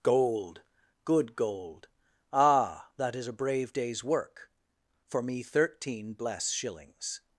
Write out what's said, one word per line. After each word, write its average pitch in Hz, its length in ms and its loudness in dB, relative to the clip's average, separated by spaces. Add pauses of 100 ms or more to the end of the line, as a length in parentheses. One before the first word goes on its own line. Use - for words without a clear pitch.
"Gold! 113 580 2 (440)
good 156 300 2
gold! 95 520 -4 (460)
Ah! 135 640 4
that 123 180 -2
is 123 120 -6
a 123 60 -8
brave 131 420 -2
day's 120 300 -4
work - 460 -4 (580)
for 127 140 -2
me 123 220 -6
thirteen 120 680 -2
bless 110 380 -6
shillings!" - 720 -10 (160)